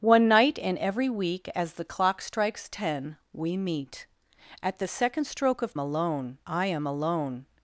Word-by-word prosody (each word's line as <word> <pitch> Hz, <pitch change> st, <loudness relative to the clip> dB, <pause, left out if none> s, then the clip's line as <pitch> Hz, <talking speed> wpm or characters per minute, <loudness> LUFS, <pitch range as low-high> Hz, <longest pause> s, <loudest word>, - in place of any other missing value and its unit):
One 230 Hz, +1 st, +8 dB
night 225 Hz, +7 st, +8 dB
in 185 Hz, -1 st, -2 dB
every 255 Hz, +7 st, 0 dB
week, 185 Hz, -5 st, -3 dB
as 170 Hz, -2 st, -2 dB
the 170 Hz, -1 st, -8 dB
clock 185 Hz, +2 st, +1 dB
strikes 215 Hz, -1 st, -2 dB
ten, 155 Hz, -6 st, -4 dB, 0.2 s
we 165 Hz, +3 st, -3 dB
meet. 165 Hz, -8 st, -5 dB, 0.6 s
At 185 Hz, 0 st, -2 dB
the 190 Hz, -, -2 dB
second 250 Hz, -, 0 dB
stroke 260 Hz, -3 st, 0 dB
of 235 Hz, -, -3 dB
alone, 145 Hz, -3 st, -2 dB
I 180 Hz, +4 st, 0 dB
am 155 Hz, -5 st, -2 dB
alone. 145 Hz, -3 st, -2 dB
180 Hz, 165 wpm, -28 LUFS, 155-215 Hz, 0.6 s, One